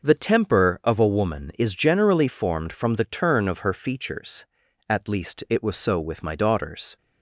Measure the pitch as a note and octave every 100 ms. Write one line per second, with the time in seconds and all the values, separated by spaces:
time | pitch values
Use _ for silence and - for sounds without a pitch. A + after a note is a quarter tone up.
0 | C#3+ - - A3+ G#3 G#2 F2+ F2 A#2 A2
1 | G#2+ G2+ F#2+ D2 C#2+ - A#2 F2+ D3+ F#3
2 | G#3+ F3 C3+ - G2 D#2+ E2 - A#2 A2
3 | A2 - F3 C3 G2 F2 G2+ F#2 - B2+
4 | - - - - - _ _ _ - G#2
5 | - G#2 E2+ - - A2+ G#2+ F#2 - F#2
6 | D#2 D#2 D#2 D#2 G#2+ A2 D2+ D#2 - -
7 | _ _